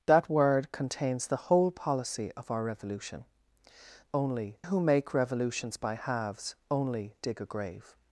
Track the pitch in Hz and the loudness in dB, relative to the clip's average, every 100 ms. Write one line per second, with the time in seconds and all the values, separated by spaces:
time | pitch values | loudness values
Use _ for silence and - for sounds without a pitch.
0 | - 160 - 151 143 135 135 - 135 - | 8 6 6 4 6 4 0 -6 -6 -2
1 | 135 127 - 131 - 180 180 180 156 135 | -2 -2 -4 -6 4 4 4 -2 -2 -2
2 | 123 - 101 - - 113 113 107 101 101 | -4 -6 -8 -10 -6 -4 -2 -6 -8 -8
3 | - 69 - _ _ _ - - - - | -8 -14 -16 _ _ _ -20 -20 -20 -20
4 | _ 147 139 123 104 107 175 190 165 143 | _ -2 0 -2 -6 -10 -4 2 4 4
5 | - 139 127 123 120 - 120 - 110 110 | 4 0 0 0 -2 -4 -8 -6 -6 -4
6 | - 120 107 98 - - _ 139 135 117 | -4 -4 -4 -6 -12 -14 _ -2 0 -4
7 | 104 _ 123 110 101 107 98 101 - _ | -6 _ -6 -6 -6 -6 -6 -8 -18 _
8 | _ | _